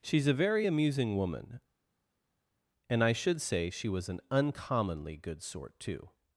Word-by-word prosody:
She's 155 -3 +2
a 145 - +6
very 205 +8 +3
amusing 145 - +2
woman, 95 +6 -4 1.3
and 115 -1 +4
I 115 - +6
should 155 +9 +1
say 85 - 0
she 105 +5 -5
was 95 -3 -3
an 90 -2 -6
uncommonly 115 - 0
good 80 0 -10
sort - - -10
too." - - -8
115 Hz, 150 wpm, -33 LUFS, 90-145 Hz, 1.3 s, a